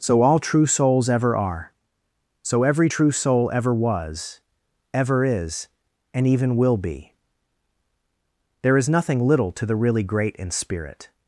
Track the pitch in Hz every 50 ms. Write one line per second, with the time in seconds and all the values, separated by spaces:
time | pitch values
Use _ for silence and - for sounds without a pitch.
0 | - - 123 117 120 135 156 156 - - - 156 156 143 - - 143 131 131 131
1 | 120 127 120 117 120 120 113 104 101 92 85 82 80 - _ _ _ _ _ _
2 | _ _ _ _ _ _ _ _ _ - 123 117 127 139 147 156 165 151 - -
3 | 156 151 131 - - 143 127 120 120 - - 123 113 127 120 113 113 117 107 87
4 | 82 78 78 85 - - - _ _ _ _ _ _ _ _ _ _ _ - 131
5 | 131 123 135 127 131 135 120 95 85 82 82 - - _ _ _ _ _ _ _
6 | _ _ - 127 131 127 131 123 131 127 123 117 127 127 123 101 90 87 73 67
7 | 71 _ _ _ _ _ _ _ _ _ _ _ _ _ _ _ _ _ _ _
8 | _ _ _ _ _ _ _ _ _ _ _ _ - 127 135 139 127 147 160 170
9 | 165 - 143 123 120 131 151 135 107 90 - - 117 107 110 107 117 120 117 113
10 | 101 92 107 107 107 107 - - 95 90 - - - _ 98 87 78 69 - _
11 | - _ _ _ _